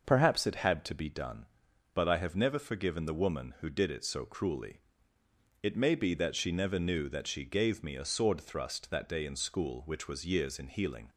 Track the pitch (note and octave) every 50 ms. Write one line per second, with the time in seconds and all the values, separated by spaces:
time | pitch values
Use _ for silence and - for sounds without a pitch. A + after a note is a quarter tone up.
0 | _ - C#3 B2+ D#3 D#3+ - - - A2 - - - F#2+ F2 D2+ - - D#2 D2+
1 | D#2+ D2+ - - C#2 B1 A1 A1 - - _ _ _ _ _ _ _ _ _ F#2
2 | F2 E2+ F2 D#2+ F2+ E2 E2 F#2+ A#2 C3+ C#3 C#3+ - - A#2 F#2+ F#2+ F2+ D#2 E2
3 | D#2+ D#2 D#2+ D#2+ F#2+ F#2+ D#2+ C#2 B1+ B1+ - - - D#2+ C#2+ - G2 D#2+ C#2 A#1
4 | - - - C#2 B1 - - - G#2+ F#2 D2+ B1+ A1 G1+ - - _ _ _ _
5 | _ _ _ _ _ _ _ _ _ _ _ _ - G#2 D#2 G#2+ B2+ D3+ E3 -
6 | A2 F2+ F2 D2+ E2+ D#2+ - - - F#2 E2+ F2+ G2 F#2+ G2 F2+ E2+ F2+ F2+ D#2+
7 | D2 C#2 C#2 C#2+ - - - D#2 C2+ C2 - G2 A2 A2+ G2+ - - D2+ C#2 C2
8 | D#2 - - - A#2 G#2+ F#2 D#2 - - - D#2 B1+ B1 - - - - E2+ D2
9 | - - F2 D#2+ D2+ C#2+ C#2 - - - - F#2+ E2+ C2+ B1 B1+ C2+ D#2 D#2 D2+
10 | - - C#2+ C2+ D#2 E2+ F#2 F2 D2 C2+ - - C#2 C2 - A2 G2 D#2+ B1 A1+
11 | A1 - _